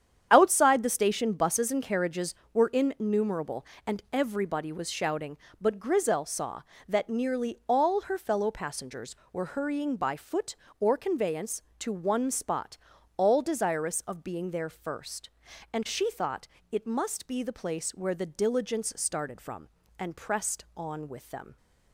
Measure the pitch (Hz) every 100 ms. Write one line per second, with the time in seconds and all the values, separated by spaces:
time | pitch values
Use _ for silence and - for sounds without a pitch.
0 | _ _ _ 240 370 - 277 269 240 -
1 | 208 208 226 175 165 - 233 269 - 190
2 | 175 170 180 - _ 226 226 254 277 -
3 | 214 208 214 175 151 120 - - - 208
4 | _ 262 269 202 190 156 156 156 170 -
5 | 165 156 147 147 - - 208 202 226 381
6 | 294 160 147 - 139 120 - - - 202
7 | - 226 262 254 240 226 - 254 320 392
8 | - 381 - 208 208 - 156 - 131 131
9 | 110 - _ 180 180 277 285 285 294 233
10 | 135 151 - 349 - - - - 208 277
11 | 392 320 190 156 214 - _ _ 233 190
12 | 170 226 262 - - 156 - - _ -
13 | _ - 190 269 294 294 185 160 160 -
14 | - 180 185 170 180 170 160 - 160 135
15 | - - - _ - - - 226 226 -
16 | 427 - 160 123 - _ _ 214 226 233
17 | 415 - - 254 247 - 180 165 - -
18 | 185 175 180 - 214 247 214 226 220 -
19 | - 160 143 120 - 104 76 _ _ -
20 | 180 165 - 214 - - - - 160 151
21 | 151 123 - 131 - - _ _ _